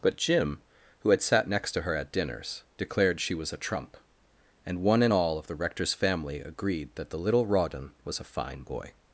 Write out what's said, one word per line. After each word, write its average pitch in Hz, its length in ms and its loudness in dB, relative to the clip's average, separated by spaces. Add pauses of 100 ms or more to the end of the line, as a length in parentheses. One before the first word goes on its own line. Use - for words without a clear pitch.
But 95 160 2
Jim, 92 440 0 (380)
who 107 120 4
had 95 100 6
sat - 260 2
next 101 260 -2
to - 80 -2
her 82 140 -2
at 71 160 -6
dinners, 69 520 -4 (140)
declared 95 440 2
she - 120 -2
was 80 200 -4
a 87 40 -10
trump, - 400 -8 (680)
and 90 160 -4
one 110 220 6
and 117 100 6
all 85 260 4
of 78 100 -8
the 82 80 -6
Rector's 85 380 -2
family 78 460 -2
agreed 82 560 -4
that 76 140 -8
the 78 80 -6
little 110 280 2
Rawdon 80 460 0 (120)
was - 160 -6
a 87 40 -12
fine 69 380 -8
boy. 62 300 -8 (220)